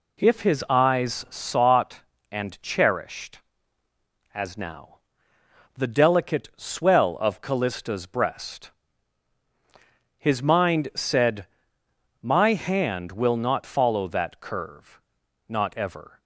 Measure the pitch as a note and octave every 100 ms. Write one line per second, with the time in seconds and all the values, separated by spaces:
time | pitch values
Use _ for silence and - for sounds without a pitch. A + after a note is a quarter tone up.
0 | _ _ G#3 A#3 - C#3+ - B2+ C3 C3
1 | B2+ - - - - C3+ B2 B2 - -
2 | _ _ _ G#2 G2+ - - - C3+ F2+
3 | - - - - _ _ _ _ _ _
4 | _ _ _ G#2 G2 G#2 F2 D2+ - _
5 | _ _ _ _ _ _ _ - C3 A2+
6 | D#3 F3 - D3 - _ - - F3+ F3
7 | F#2+ E2 G#2+ G2 - C3 B2 - - G2+
8 | F2 B2 G2 - - - - _ _ _
9 | _ _ _ _ _ _ _ _ _ _
10 | _ _ D3+ B2+ C#3+ E3+ F3 E3 C#3+ -
11 | - C#3 A#2+ G#2+ - _ _ _ _ _
12 | _ _ A#2 D3+ G#3+ G#3 - F#3+ C#3+ F2+
13 | F2 F#2+ A#2+ A#2 A#2+ C3 - - B2 G#2+
14 | F#2 F#2 E2+ _ - G2 D#2+ C#2+ _ _
15 | _ _ _ _ _ A2 G2+ - G2 D#2
16 | D#2 _